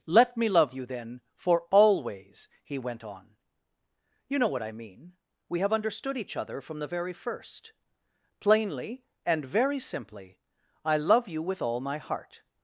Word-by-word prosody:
"Let 240 +8 +7
me 230 -1 +2
love 165 -9 +5
you 130 -1 -7
then 120 -1 -8
for 170 -1 +2
always," 190 - +4
he 140 -2 -6
went 120 -2 -7
on. 105 -2 -13 0.9
"You 280 +1 0
know 245 - +5
what 200 - -3
I 110 - -6
mean. 115 - -15 0.3
We 175 - -1
have 200 +3 +2
understood 220 +5 0
each 225 -6 -5
other 135 - -5
from 150 +3 -9
the 150 - -4
very 175 +1 -3
first. 345 - -7 0.7
Plainly, 220 +4 +2 0.2
and 160 -4 +2
very 260 - +1
simply, 100 - -4 0.5
I 155 -1 +4
love 215 +10 +4
you 160 -2 -4
with 190 +3 -4
all 120 +1 -1
my 140 +2 -3
heart. - - -8
170 Hz, 165 wpm, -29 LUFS, -, 0.9 s, Let